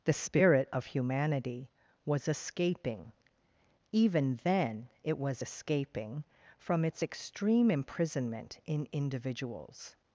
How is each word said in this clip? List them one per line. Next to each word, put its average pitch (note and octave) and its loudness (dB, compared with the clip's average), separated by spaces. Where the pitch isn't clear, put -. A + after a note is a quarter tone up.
The D#3 4
spirit D#3 4
of B2+ -2
humanity C3 -2
was D3 0
escaping, C#3 -4
even E3 4
then B2 0
it D#3 -2
was C3+ -4
escaping, C#3 -4
from E3 0
its - -2
extreme A3+ 2
imprisonment C#3 -2
in D3+ -2
individuals. B2+ -6